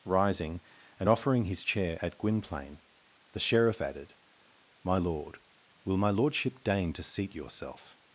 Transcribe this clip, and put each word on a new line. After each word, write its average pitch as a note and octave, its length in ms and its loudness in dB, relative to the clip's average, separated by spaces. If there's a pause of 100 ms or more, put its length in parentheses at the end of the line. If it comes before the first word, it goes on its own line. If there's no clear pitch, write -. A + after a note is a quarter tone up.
Rising, F#2 580 0 (380)
and G2 100 4
offering A#2 380 4
his F2+ 180 -4
chair F2 380 -2
at E2+ 160 -4
Gwynplaine, F2+ 600 -4 (520)
the - 80 -8
sheriff A#2 420 2
added, C#2 320 -8 (720)
"My F#2 140 2
lord, E2 440 -2 (440)
will F#2+ 140 0
my G2+ 120 4
lordship B2+ 540 0
deign G2 300 0
to F2+ 100 -10
seat - 300 -6
yourself?" - 640 -12 (180)